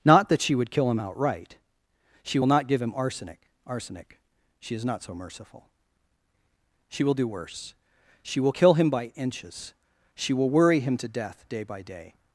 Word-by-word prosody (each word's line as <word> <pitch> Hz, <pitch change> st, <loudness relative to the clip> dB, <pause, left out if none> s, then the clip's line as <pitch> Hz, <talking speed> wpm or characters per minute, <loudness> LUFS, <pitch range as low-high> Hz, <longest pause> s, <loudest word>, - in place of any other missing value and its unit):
Not 160 Hz, +7 st, +8 dB
that 160 Hz, -, +3 dB
she 145 Hz, -, +2 dB
would 120 Hz, -2 st, -2 dB
kill 140 Hz, -4 st, +1 dB
him 115 Hz, -2 st, 0 dB
outright; 110 Hz, -1 st, -5 dB, 0.7 s
she 140 Hz, -, -1 dB
will 130 Hz, -1 st, +3 dB
not 140 Hz, -1 st, +4 dB
give 140 Hz, -2 st, +1 dB
him 115 Hz, -1 st, -4 dB
arsenic 130 Hz, -1 st, -6 dB, 0.3 s
arsenic, -, -, -11 dB, 0.4 s
she 120 Hz, -, -8 dB
is 115 Hz, +1 st, -8 dB
not 125 Hz, -6 st, -4 dB
so -, -, -12 dB
merciful; 90 Hz, -1 st, -16 dB, 1.2 s
she -, -, -3 dB
will 140 Hz, 0 st, +2 dB
do 130 Hz, -2 st, -1 dB
worse, 105 Hz, -, -11 dB, 0.5 s
she -, -, -5 dB
will 135 Hz, +1 st, +2 dB
kill 180 Hz, +6 st, +7 dB
him 165 Hz, -1 st, +3 dB
by 120 Hz, -3 st, -4 dB
inches; 125 Hz, -9 st, -8 dB, 0.4 s
she 135 Hz, -, -2 dB
will 130 Hz, 0 st, +1 dB
worry 165 Hz, 0 st, +5 dB
him 125 Hz, -1 st, -1 dB
to 120 Hz, -, -8 dB
death 110 Hz, -2 st, -9 dB
day 110 Hz, -3 st, -7 dB
by 100 Hz, -2 st, -12 dB
day. -, -, -17 dB
130 Hz, 185 wpm, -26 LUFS, 115-140 Hz, 1.2 s, Not